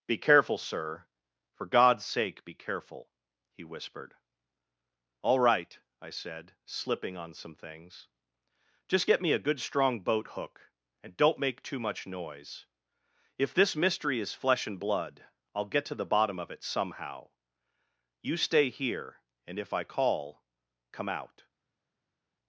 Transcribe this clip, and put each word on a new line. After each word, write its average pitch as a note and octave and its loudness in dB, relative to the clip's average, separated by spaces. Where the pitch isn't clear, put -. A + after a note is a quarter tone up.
"Be A#2 0
careful, C#3+ 6
sir; D#2+ -6
for - -8
God's A#2+ 6
sake, - -2
be E2+ -14
careful," E2 -8
he - -16
whispered. D2+ -12
"All B2+ 4
right," A2+ 4
I E2 -12
said, E2 -12
slipping G#2 -4
on E2 -8
some D#2+ -14
things. D#2+ -16
"Just F#3 2
get G#3+ 4
me E3 2
a G#2 0
good C#3+ 2
strong C3 2
boat A2 0
hook, - -12
and F#2 -16
don't D3+ 4
make C3+ -4
too - -8
much G#2+ -4
noise. D#2 -10
If C3 -2
this F#3+ 4
mystery D3+ 0
is G2+ -4
flesh C3 2
and G2+ -8
blood F2+ -2
I'll G#2 0
get C#3+ 0
to B2+ -6
the G#2+ -4
bottom G2+ 2
of F2 -8
it D#2 -12
somehow. D#2+ -6
You C#3+ -4
stay D3 4
here; F#2 -6
and F#2 -8
if G2+ -6
I F2+ -2
call, F2 -2
come G2 -6
out." D2+ -10